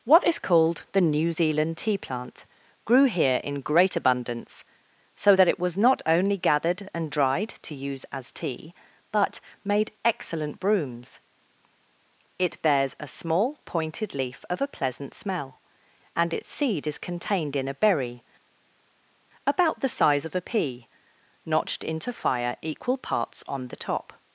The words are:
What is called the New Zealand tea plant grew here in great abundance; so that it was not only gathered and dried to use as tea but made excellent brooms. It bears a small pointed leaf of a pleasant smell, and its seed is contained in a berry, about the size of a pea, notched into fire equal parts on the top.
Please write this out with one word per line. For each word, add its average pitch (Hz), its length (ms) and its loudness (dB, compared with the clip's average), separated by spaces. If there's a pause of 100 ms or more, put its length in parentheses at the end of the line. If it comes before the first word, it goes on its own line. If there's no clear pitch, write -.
What 302 240 6
is 339 120 2
called 165 540 4
the 196 80 4
New 160 300 4
Zealand 160 460 2
tea 208 220 0
plant 123 480 -8 (400)
grew 262 180 6
here 165 400 2
in 143 160 -4
great 165 380 4
abundance; 123 680 -2 (500)
so 202 220 4
that 185 140 6
it 160 100 0
was 175 180 -2
not 233 300 2
only 190 320 2
gathered 170 560 0
and 165 160 -4
dried 143 380 0 (140)
to - 120 -10
use 135 380 -6
as 131 180 -10
tea 151 460 -8 (340)
but - 300 0 (240)
made 208 260 0 (140)
excellent 156 560 -4
brooms. 139 580 -2 (1200)
It 180 240 -2
bears 139 380 2
a 143 80 -8
small 190 580 -2
pointed 160 480 -4
leaf 131 340 -6
of 180 140 -4
a 277 60 -2
pleasant - 460 -6
smell, 160 460 -8 (540)
and 170 180 0
its - 160 -6
seed 190 380 -2
is 147 120 -4
contained 175 580 -4
in 135 100 0
a 139 80 -4
berry, 131 480 0 (1200)
about 320 320 2
the - 160 -2
size 147 300 4
of 160 100 -6
a 185 60 0
pea, 131 480 -2 (560)
notched - 400 -2
into 160 260 -4
fire 123 500 -2
equal 160 360 -2
parts - 500 -4
on 127 220 -6
the - 80 -10
top. - 440 -6 (140)